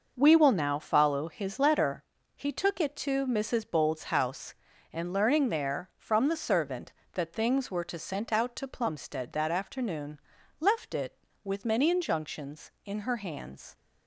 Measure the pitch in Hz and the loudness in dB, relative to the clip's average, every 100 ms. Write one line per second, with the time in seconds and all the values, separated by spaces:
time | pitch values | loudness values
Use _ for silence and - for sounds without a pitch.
0 | _ - 285 320 294 190 147 147 - 151 | _ 2 6 8 6 6 0 -2 2 4
1 | 151 143 160 - 196 196 285 285 147 139 | 4 2 -4 -4 -6 2 2 4 0 -2
2 | _ _ _ _ 285 - 392 392 320 - | _ _ _ _ -6 0 -2 0 -4 -2
3 | - 269 262 220 214 233 202 165 156 160 | -2 -2 0 -2 0 -2 0 2 2 0
4 | - 156 127 139 - - _ _ _ 165 | -2 0 0 -4 -16 -18 _ _ _ -6
5 | 175 190 220 302 262 160 139 147 185 _ | -4 0 2 2 2 0 -2 -4 -8 _
6 | - 220 269 320 - 185 135 127 - _ | 0 2 2 -2 2 0 2 -6 -8 _
7 | _ - 165 - 226 269 254 180 170 165 | _ -6 -4 -2 0 0 0 -4 -4 -8
8 | - 190 226 220 247 - 262 - 233 151 | -6 -6 -2 -2 -2 -4 -10 -4 -4 -4
9 | - 135 127 151 156 175 196 - 233 156 | -8 -8 -4 -2 0 -2 -4 -6 -4 -4
10 | 147 151 _ - - _ 339 453 - 156 | -6 -12 _ -20 -20 _ 0 0 -2 -4
11 | 131 _ _ _ 196 196 226 226 302 359 | -4 _ _ _ -6 -4 0 2 4 2
12 | 339 160 151 - 139 151 - _ - 208 | 0 -2 -2 -8 -10 -10 -16 _ -8 -6
13 | 208 240 202 143 127 135 - - _ _ | -4 -4 -4 -8 -10 -14 -18 -20 _ _